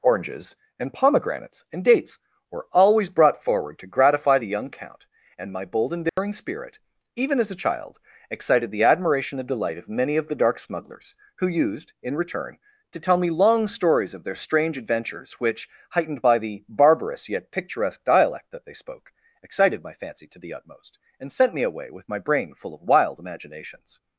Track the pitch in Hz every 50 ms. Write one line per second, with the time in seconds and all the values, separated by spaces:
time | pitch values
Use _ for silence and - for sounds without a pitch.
0 | - 123 117 98 82 71 64 69 - - - _ _ _ _ _ 123 135 - -
1 | 262 277 294 247 - - 73 64 55 - - - _ _ - 175 185 247 240 151
2 | - - - _ _ _ _ _ _ _ - - - _ - 180 190 208 220 220
3 | 202 170 - 160 156 147 - - - - 107 98 78 73 76 - - 95 - 131
4 | 131 143 147 143 - 143 135 135 120 98 101 101 123 135 - - 98 - - _
5 | - _ _ _ _ _ _ - 92 101 95 95 95 90 - 110 113 131 165 175
6 | 165 165 _ - 202 202 202 - _ - 101 78 127 - - - _ _ _ _
7 | _ _ _ 233 254 277 285 262 220 - 190 180 - 101 65 58 50 50 _ _
8 | _ _ _ _ _ _ 113 - - - 135 123 113 104 107 104 110 120 156 170
9 | 185 170 143 135 131 - 143 131 127 123 135 113 95 85 80 85 - 101 107 120
10 | 127 143 147 156 151 151 151 123 120 117 120 - - - 101 85 - - - -
11 | - - - _ _ _ _ - 185 185 175 170 143 104 101 147 - - _ _
12 | - 123 139 156 175 - - 90 69 60 - _ _ _ _ _ _ _ - 165
13 | - 185 180 180 180 170 165 156 190 220 226 226 220 208 - - 185 170 151 123
14 | 101 90 95 90 - 98 95 - - - - 156 156 165 151 135 113 107 117 117
15 | 117 - 85 82 80 - - _ 123 113 107 - - _ - - - _ - 175
16 | 165 156 147 131 - 123 117 117 107 110 104 101 _ - 110 101 143 151 160 123
17 | 107 78 71 - - - 104 90 - _ - 190 - - - 120 104 92 - -
18 | _ 123 139 185 156 - 71 - _ _ - - _ 76 78 - - - - -
19 | _ - _ _ _ _ _ _ _ - - - 190 190 120 87 78 82 82 _
20 | - 85 - - 78 76 - 90 87 85 78 65 _ 80 69 - - - - _
21 | _ _ _ _ 135 139 - - 254 233 180 147 120 98 78 80 71 62 76 92
22 | - - 104 104 92 - 151 139 101 76 67 - - 95 76 76 85 101 135 156
23 | 123 82 69 - 87 92 85 80 - 76 76 78 76 - - _ _ - - -
24 | _ _ _